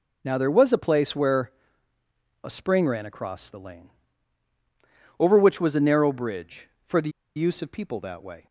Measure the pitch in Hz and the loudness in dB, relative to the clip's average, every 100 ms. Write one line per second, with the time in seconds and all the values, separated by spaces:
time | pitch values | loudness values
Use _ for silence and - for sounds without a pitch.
0 | _ _ 135 131 135 175 262 240 - 151 | _ _ -6 -2 2 4 4 2 2 2
1 | 147 143 139 135 123 _ _ _ _ _ | 0 0 0 0 -2 _ _ _ _ _
2 | _ _ _ _ 123 - - 190 160 113 | _ _ _ _ -14 -8 0 2 2 -2
3 | 107 - 101 92 - 101 95 87 85 _ | -10 -10 -10 -10 -14 -16 -18 -20 -20 _
4 | _ _ _ _ _ _ _ _ _ _ | _ _ _ _ _ _ _ _ _ _
5 | _ _ 170 208 196 - 165 147 147 151 | _ _ 4 6 6 2 -2 2 2 4
6 | 147 127 120 95 85 - - _ _ 170 | 2 -2 -8 -8 -12 -20 -20 _ _ -2
7 | 151 - _ 151 170 - 151 - 196 107 | -2 -12 _ -4 -2 -2 -10 -12 -10 -8
8 | 92 87 95 82 _ | -10 -12 -16 -18 _